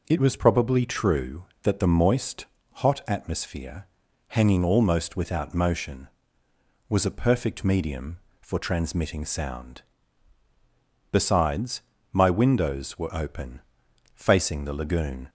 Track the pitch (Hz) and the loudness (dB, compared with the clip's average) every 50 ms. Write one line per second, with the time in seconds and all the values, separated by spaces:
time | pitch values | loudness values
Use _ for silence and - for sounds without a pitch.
0 | _ - 151 180 131 135 - - - 120 101 120 117 110 127 127 123 - - - | _ -2 0 2 2 0 0 6 4 6 6 6 2 2 2 0 0 -2 -4 0
1 | - 101 80 69 64 65 67 85 90 _ _ _ - 101 98 - 98 87 85 85 | 2 2 2 2 -2 -6 -10 -14 -16 _ _ _ -2 -2 0 2 2 4 6 6
2 | 82 95 113 127 - - - - - _ _ _ _ _ _ - - 135 139 - | 6 4 4 2 -2 -8 -12 -14 -18 _ _ _ _ _ _ 0 0 0 0 0
3 | - - 104 - - - 117 - - - - 73 65 64 67 90 - _ _ _ | -4 -4 -6 -4 -4 -8 -8 -8 -8 -10 -12 -12 -12 -12 -14 -14 -16 _ _ _
4 | _ _ _ _ _ _ - 113 110 104 95 90 90 87 95 120 113 92 82 82 | _ _ _ _ _ _ 0 2 4 4 4 4 2 4 4 4 4 4 2 0
5 | - - - 95 82 - 90 82 73 69 - 87 87 87 85 - - - 69 65 | -2 -4 -6 -6 -4 -4 -4 -6 -6 -4 -2 0 0 2 0 -2 -6 -12 -14 -16
6 | 67 - _ _ _ _ _ _ _ _ _ _ _ _ _ _ _ _ 110 98 | -18 -20 _ _ _ _ _ _ _ _ _ _ _ _ _ _ _ _ -2 0
7 | - 95 - - - 120 123 120 - 113 - - - 95 95 95 82 76 69 64 | 0 0 -4 0 0 0 0 2 0 -6 -6 -2 0 0 0 2 0 -2 -6 -6
8 | 65 76 87 - _ _ _ _ _ - - 85 - - 92 85 82 76 - 87 | -8 -10 -12 -12 _ _ _ _ _ -6 -6 -6 -2 -2 -2 -2 -2 -2 -2 -4
9 | 80 - - 76 76 - - - 76 67 64 62 62 64 64 - _ _ _ _ | -4 -4 -6 -8 -8 -8 -6 -6 -6 -8 -8 -12 -14 -18 -20 -20 _ _ _ _
10 | _ _ _ _ _ _ _ _ _ _ _ _ _ _ _ _ _ _ _ _ | _ _ _ _ _ _ _ _ _ _ _ _ _ _ _ _ _ _ _ _
11 | _ _ - 101 - - 104 90 82 76 71 87 123 123 - - _ _ _ _ | _ _ 0 0 2 4 2 2 2 2 0 -4 -6 -8 -10 -14 _ _ _ _
12 | _ _ - 92 92 92 87 98 120 135 135 107 85 73 69 71 69 - - - | _ _ 2 4 4 4 4 4 2 2 2 2 0 -2 -2 -6 -10 -12 -10 -8
13 | 82 80 - 82 78 71 - - 69 62 62 - _ _ _ _ _ _ _ _ | -8 -6 -4 -6 -6 -6 -6 -10 -10 -10 -12 -18 _ _ _ _ _ _ _ _
14 | _ _ _ _ - - 101 95 - - 85 73 71 71 71 73 78 76 87 82 | _ _ _ _ 2 4 4 4 2 -2 -6 -6 -6 -6 -4 -6 -4 -2 -2 -2
15 | 78 71 65 64 64 - | -2 -2 -6 -8 -10 -14